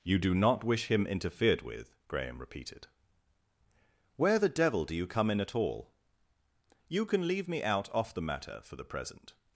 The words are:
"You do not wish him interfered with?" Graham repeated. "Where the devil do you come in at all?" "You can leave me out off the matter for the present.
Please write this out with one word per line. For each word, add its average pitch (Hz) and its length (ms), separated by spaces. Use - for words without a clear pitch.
"You 92 140
do 92 160
not 107 300
wish 113 240
him 104 180
interfered 95 560
with?" 57 320
Graham 64 320
repeated. - 480
"Where 202 240
the 202 100
devil 139 360
do 80 100
you 87 100
come 110 240
in 104 100
at 98 160
all?" 73 360
"You 202 180
can 190 220
leave 185 200
me 165 160
out 101 300
off 113 200
the - 80
matter 69 420
for - 120
the 65 80
present. - 500